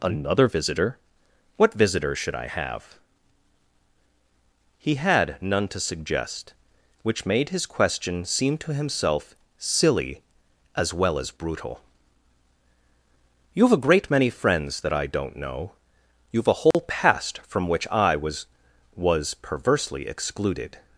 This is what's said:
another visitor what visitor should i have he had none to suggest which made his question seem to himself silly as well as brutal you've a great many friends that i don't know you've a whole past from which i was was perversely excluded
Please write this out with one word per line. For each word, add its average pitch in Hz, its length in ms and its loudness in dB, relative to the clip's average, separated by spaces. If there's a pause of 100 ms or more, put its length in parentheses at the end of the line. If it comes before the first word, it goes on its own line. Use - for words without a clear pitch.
another 76 460 2
visitor 82 500 -2 (600)
what 220 180 4
visitor 87 400 2
should - 180 -6
i 60 140 -8
have 62 480 -8 (1800)
he - 160 0
had 135 460 0
none 98 260 0
to 98 120 -8
suggest - 760 -6 (480)
which 110 240 -4
made 117 220 2
his 185 180 -4
question 87 580 -2
seem 139 340 0
to 156 140 -8
himself 135 600 -2 (240)
silly 87 640 0 (520)
as 90 160 -2
well 85 280 0
as 64 100 -6
brutal 80 520 -8 (1700)
you've 247 200 6
a 131 140 2
great 175 220 4
many 135 200 4
friends 80 520 0
that 73 120 -2
i 73 120 0
don't 69 300 -6
know 67 400 -8 (560)
you've 113 160 0
a - 140 2
whole 160 200 6
past - 580 0
from 95 280 -4
which 85 220 0
i 98 260 2
was 76 300 -6 (500)
was 85 380 0
perversely 71 760 -2
excluded - 720 -6 (200)